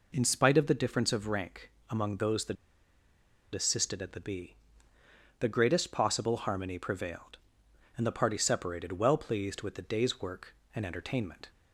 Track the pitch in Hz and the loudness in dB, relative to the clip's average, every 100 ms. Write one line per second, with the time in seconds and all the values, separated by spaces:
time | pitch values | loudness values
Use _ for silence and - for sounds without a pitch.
0 | _ 123 120 - 131 147 147 143 127 - | _ 0 0 4 6 6 4 0 2 0
1 | 113 117 107 104 87 - - _ _ 110 | 0 0 0 -2 -4 -12 -20 _ _ -2
2 | 104 98 107 110 - 98 _ _ _ _ | -2 0 0 0 -2 -8 _ _ _ _
3 | _ _ _ _ _ 98 - 117 - 95 | _ _ _ _ _ -4 -2 0 -2 -2
4 | 92 - 98 95 87 - _ - - _ | -6 -8 -6 -8 -8 -18 _ -20 -20 _
5 | - - - _ 120 120 120 175 - - | -20 -20 -20 _ 0 4 6 4 2 2
6 | 107 - 113 117 - 95 95 90 - 98 | 2 2 0 0 -2 -2 -4 -6 -4 -4
7 | 90 85 - - _ _ _ _ _ - | -4 -8 -14 -20 _ _ _ _ _ -4
8 | 113 - 120 107 - 120 90 87 85 92 | -2 2 0 2 0 0 -2 -6 -6 2
9 | 117 151 - 110 98 - 101 - 92 110 | 4 4 0 -2 -2 -6 -8 -10 -4 0
10 | 123 - 92 92 - _ _ - 95 87 | 0 -2 -8 -10 -16 _ _ -8 -6 -8
11 | - 131 95 - - _ _ | -4 -4 -4 -10 -20 _ _